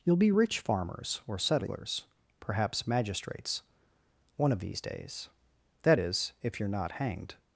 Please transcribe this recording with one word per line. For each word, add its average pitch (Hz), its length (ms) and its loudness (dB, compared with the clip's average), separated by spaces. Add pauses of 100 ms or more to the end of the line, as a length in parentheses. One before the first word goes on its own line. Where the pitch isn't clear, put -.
You'll 175 140 6
be 208 140 6
rich 214 320 4
farmers - 640 -2
or 101 120 -4
settlers, - 680 -2 (340)
perhaps - 480 -2
magistrates, - 760 -2 (760)
one 143 160 4
of 92 80 0
these - 200 -8
days - 480 -10 (540)
that 151 180 8
is, - 340 -2 (100)
if 120 160 -4
you're 104 100 -2
not 98 240 -2
hanged. - 440 -6 (180)